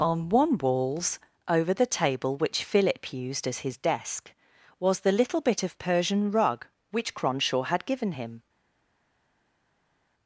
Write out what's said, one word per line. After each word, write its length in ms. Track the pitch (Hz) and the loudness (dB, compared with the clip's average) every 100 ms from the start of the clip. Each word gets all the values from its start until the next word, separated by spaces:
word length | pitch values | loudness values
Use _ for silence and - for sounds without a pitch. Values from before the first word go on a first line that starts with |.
On 280 | 165 165 165 | 0 0 2
one 280 | 226 311 202 | 2 4 2
walls 600 | 135 127 131 156 180 - _ _ - | 2 2 0 -2 -4 -6 _ _ 0
over 280 | 165 165 | 2 2
the 100 | 196 | 0
table 500 | 247 - 151 131 135 | 0 2 0 0 -2
which 280 | 143 156 - | 0 -2 -2
Philip 500 | - 202 190 - - | 0 2 2 0 -6
used 320 | 127 127 135 131 | -8 -6 -4 -6
as 120 | 123 | -4
his 180 | 135 123 | -8 -2
desk 560 | 170 135 - - - _ _ _ - _ | -2 -2 -4 -10 -12 _ _ _ -20 _
was 220 | 185 185 | 0 2
the 100 | 196 | 2
little 300 | 202 247 330 | 2 2 2
bit 200 | 269 202 | 0 0
of 180 | 180 - | -4 -6
Persian 520 | 180 175 175 202 208 | 0 2 2 0 2
rug 360 | 220 180 120 - _ _ | 2 2 0 -10 _ _
which 240 | 220 226 | -6 -6
Cronshaw 500 | - 127 131 - 131 | -2 -2 0 0 0
had 200 | 131 175 | 0 -4
given 280 | - 262 208 | -2 -4 -4
him. 340 | 131 117 117 _ _ _ _ _ _ _ _ _ _ _ _ _ _ _ _ _ _ | -6 -10 -12 _ _ _ _ _ _ _ _ _ _ _ _ _ _ _ _ _ _